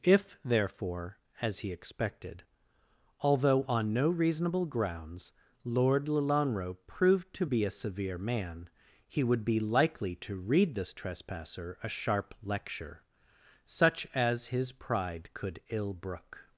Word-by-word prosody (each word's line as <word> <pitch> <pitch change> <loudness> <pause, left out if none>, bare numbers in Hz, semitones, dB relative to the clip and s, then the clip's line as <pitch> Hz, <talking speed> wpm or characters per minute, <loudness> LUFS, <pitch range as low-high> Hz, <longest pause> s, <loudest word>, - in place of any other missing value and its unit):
If, 195 +2 +6
therefore, 100 - -1 0.2
as 110 -5 0
he 100 - -4
expected, 85 - -6 0.8
although 140 -1 +5
on 115 -4 +1
no 135 +7 +4
reasonable 170 +1 +2
grounds. 90 - -4 0.3
Lord 130 +4 +3
Lelanro 140 -11 +1
proved 185 0 +3
to 185 - 0
be 120 -10 +2
a 100 - -1
severe 95 -4 -4
man, 90 -5 -4 0.4
he 145 - 0
would 120 -3 +2
be 115 -1 +3
likely 110 - +2
to 100 +2 -7
read 135 - +3
this 95 -2 -2
trespasser 90 -1 -7
a 115 - -4
sharp 105 -2 -1
lecture, 100 -1 -6 0.6
such 165 0 +4
as 120 0 +1
his 130 0 0
pride 90 -10 -4
could 95 -4 -7
ill 105 -3 -3
brook. 90 -1 -11
115 Hz, 130 wpm, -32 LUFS, 95-140 Hz, 0.8 s, If